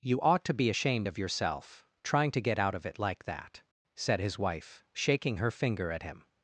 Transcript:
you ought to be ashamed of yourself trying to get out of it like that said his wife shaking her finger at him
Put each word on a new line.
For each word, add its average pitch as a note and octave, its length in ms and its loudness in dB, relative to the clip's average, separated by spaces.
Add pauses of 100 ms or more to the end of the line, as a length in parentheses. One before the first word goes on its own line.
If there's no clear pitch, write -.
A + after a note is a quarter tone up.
you B2+ 160 2
ought E3+ 260 4
to D#3+ 80 0
be A#2 180 4
ashamed A2 380 0
of F#2+ 120 -4
yourself F2+ 640 -4 (200)
trying D3 260 2
to B2+ 120 -2
get G#2+ 180 0
out G2 160 2
of F2+ 100 -8
it - 140 -8
like G2 240 -4
that - 400 -10 (320)
said G2+ 240 0
his G2 180 -2
wife F2+ 460 -4 (100)
shaking C#3 440 0
her A2+ 120 0
finger G2 400 -2
at E2 140 -6
him - 240 -12 (180)